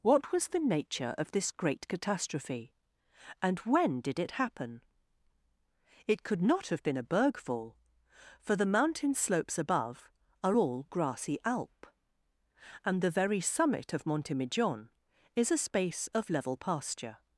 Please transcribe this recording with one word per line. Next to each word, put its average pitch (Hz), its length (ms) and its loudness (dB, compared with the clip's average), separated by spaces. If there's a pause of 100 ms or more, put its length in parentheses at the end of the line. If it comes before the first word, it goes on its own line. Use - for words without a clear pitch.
What 262 300 4
was 359 160 2
the 359 120 -2
nature 156 580 0
of - 140 -4
this 196 200 -2
great - 360 -2
catastrophe, 156 840 -4 (680)
and 185 180 0
when 233 420 2
did 135 160 -2
it 170 140 -2
happen? 120 520 -6 (1200)
It 214 160 2
could 185 180 0
not 311 260 2
have 165 140 -2
been 139 160 0
a 127 60 -2
bergfall; 127 720 0 (640)
for - 160 0
the 196 100 2
mountain 277 480 2
slopes - 440 0
above 143 540 -2 (320)
are 196 140 4
all 143 340 2
grassy 147 540 -2
Alp, - 440 -4 (1000)
and 185 160 0
the 180 100 2
very 196 300 0
summit - 520 0
of 156 140 -4
Monte 151 280 -2
Migion 131 540 -2 (460)
is 233 160 2
a 330 60 4
space - 520 -2
of - 200 -4
level 131 280 0
pasture. 131 640 -6 (200)